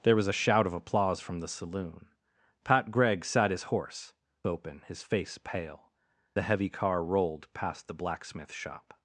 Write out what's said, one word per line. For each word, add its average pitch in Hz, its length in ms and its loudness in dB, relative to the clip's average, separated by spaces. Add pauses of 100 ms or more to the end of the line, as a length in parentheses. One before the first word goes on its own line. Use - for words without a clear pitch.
There 117 120 8
was 104 120 2
a 98 60 0
shout 110 320 4
of 87 80 -2
applause 92 460 2
from 87 220 -6
the 82 60 -6
saloon; 85 600 -8 (560)
Pat 131 260 4
Gregg 110 340 2
sat 104 280 4
his - 180 -4
horse, - 440 -4 (320)
open, 80 420 -4
his - 160 -12
face - 340 -4
pale, - 540 -10 (420)
the 90 140 -2
heavy 101 200 2
car 92 340 0
rolled 85 520 0
past - 340 -6
the 87 60 -10
blacksmith 82 580 -8
shop. - 400 -12 (120)